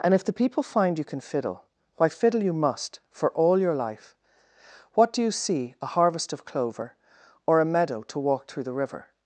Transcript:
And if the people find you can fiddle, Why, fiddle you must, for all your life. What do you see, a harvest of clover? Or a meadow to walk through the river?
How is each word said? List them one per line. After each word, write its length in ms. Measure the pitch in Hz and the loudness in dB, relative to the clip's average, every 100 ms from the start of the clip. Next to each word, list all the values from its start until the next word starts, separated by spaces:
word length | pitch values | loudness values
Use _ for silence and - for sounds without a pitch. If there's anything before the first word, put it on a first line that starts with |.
And 120 | 175 | 4
if 80 | 190 | 2
the 100 | - | 0
people 300 | - 254 - | -2 -2 0
find 340 | - 233 185 160 | -2 0 0 0
you 80 | |
can 160 | 147 139 | -6 -8
fiddle, 420 | - 147 120 90 _ _ _ | -6 -4 -4 -8 _ _ _
Why, 140 | _ 160 | _ 0
fiddle 320 | - 233 226 | 4 2 2
you 120 | 196 | 0
must, 460 | 160 147 113 - - _ | 2 0 0 -10 -14 _
for 200 | - 156 | -2 -2
all 260 | - 165 185 | 2 2 4
your 160 | 185 | 2
life. 400 | 147 117 110 - _ _ _ _ _ - - _ | 0 -4 -6 -18 _ _ _ _ _ -20 -20 _
What 180 | - 226 | 2 2
do 80 | 233 | 2
you 80 | 233 | -2
see, 460 | 202 - 156 123 - | -2 -2 -2 -4 -10
a 40 | |
harvest 480 | 143 175 170 165 - | -4 2 2 2 -8
of 100 | 143 | -10
clover? 520 | - 143 120 110 113 _ _ _ _ _ | -8 -4 -4 -6 -12 _ _ _ _ _
Or 140 | - 160 | 2 2
a 60 | |
meadow 360 | 160 170 165 113 | 4 2 0 -4
to 160 | - 147 | -8 -4
walk 280 | 139 131 - | -2 -2 -4
through 160 | - | -10
the 100 | 127 | -6
river? 380 | 127 135 67 - _ | -4 -6 -8 -16 _